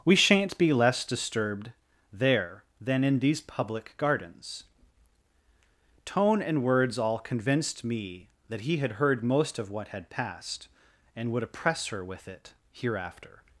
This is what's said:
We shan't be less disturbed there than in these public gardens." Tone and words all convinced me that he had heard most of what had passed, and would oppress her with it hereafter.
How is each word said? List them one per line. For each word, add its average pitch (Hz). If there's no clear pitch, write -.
We 180
shan't 196
be 160
less 123
disturbed 107
there 101
than 131
in 139
these 147
public 110
gardens." 127
Tone 208
and 151
words 127
all 113
convinced 135
me 101
that 110
he 156
had 135
heard 135
most 135
of 104
what 104
had 95
passed, -
and 117
would 117
oppress -
her 98
with 92
it -
hereafter. -